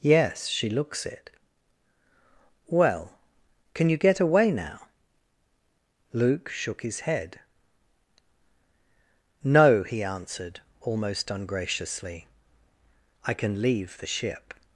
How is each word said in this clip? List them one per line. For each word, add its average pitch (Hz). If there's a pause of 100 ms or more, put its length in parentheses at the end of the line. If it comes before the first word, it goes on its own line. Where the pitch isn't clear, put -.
"Yes, 147
she -
looks 131
it. - (1400)
Well, 110 (540)
can 165
you 160
get 185
away 190
now?" - (1200)
Luke 123
shook -
his 113
head. 107 (2000)
"No," 139
he 110
answered 92 (200)
almost 107
ungraciously, 92 (1000)
"I 120
can 104
leave 110
the -
ship." - (220)